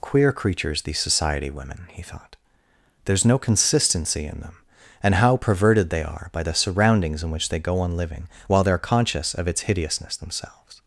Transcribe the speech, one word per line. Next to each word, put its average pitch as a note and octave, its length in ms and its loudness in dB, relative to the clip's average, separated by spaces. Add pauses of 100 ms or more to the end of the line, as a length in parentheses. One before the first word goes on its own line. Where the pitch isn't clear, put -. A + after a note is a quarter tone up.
'Queer C#3 320 4
creatures D#2 480 -2
these D#2+ 180 -6
society D2 500 0
women,' C#2 400 -12
he - 120 -16
thought; - 340 -18 (680)
'there's G2 200 2
no A#2+ 120 6
consistency F2+ 880 0
in - 140 -10
them... D#2 160 -14 (480)
and G2+ 120 4
how B2 220 4
perverted G#2 520 4
they D#2+ 140 -2
are D#2 280 -10
by E2 120 -4
the D#2+ 100 -2
surroundings F#2 720 2
in E2 80 -4
which D#2+ 180 -6
they E2+ 100 -2
go F2+ 200 -2
on F2 180 -2
living, E2+ 300 -6 (200)
while G2 160 6
they're F2+ 140 4
conscious A#2 560 0
of F2 140 -2
its E2+ 140 -2
hideousness - 540 -4
themselves! - 600 -14 (100)